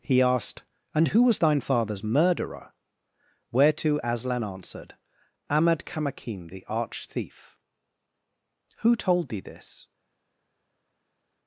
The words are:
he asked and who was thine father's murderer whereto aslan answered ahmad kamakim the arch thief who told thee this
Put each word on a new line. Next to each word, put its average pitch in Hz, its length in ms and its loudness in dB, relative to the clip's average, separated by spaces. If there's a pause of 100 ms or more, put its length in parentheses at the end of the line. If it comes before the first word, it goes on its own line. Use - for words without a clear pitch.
he 127 200 4
asked 127 420 0 (300)
and 156 160 2
who 233 140 4
was 247 160 4
thine 151 240 2
father's 107 440 0
murderer 110 720 0 (760)
whereto 147 520 4
aslan 120 400 -2
answered 95 520 -8 (540)
ahmad 160 360 2
kamakim 113 680 -6
the 95 160 -12
arch 110 400 -4
thief - 500 -10 (1300)
who 233 120 4
told 180 340 0
thee 101 120 -4
this - 460 -12 (1600)